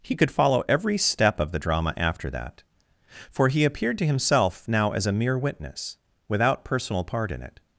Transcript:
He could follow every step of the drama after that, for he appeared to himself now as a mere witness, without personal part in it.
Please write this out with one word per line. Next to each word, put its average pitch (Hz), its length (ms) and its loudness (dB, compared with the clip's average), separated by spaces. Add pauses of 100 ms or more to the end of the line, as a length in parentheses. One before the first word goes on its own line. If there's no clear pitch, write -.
He - 140 -4
could 156 160 2
follow 139 360 2
every 208 300 2
step - 420 2
of 78 120 -2
the 82 80 -4
drama 80 360 0
after 82 360 -2
that, 62 320 -10 (680)
for 131 200 2
he 151 160 2
appeared 220 340 -2
to 185 60 0
himself 135 640 2
now 107 260 2
as 101 140 -2
a 101 60 2
mere 120 260 0
witness, - 600 -8 (300)
without 113 360 0
personal 107 400 -2
part 110 280 -4
in 62 100 -8
it. - 180 -16 (200)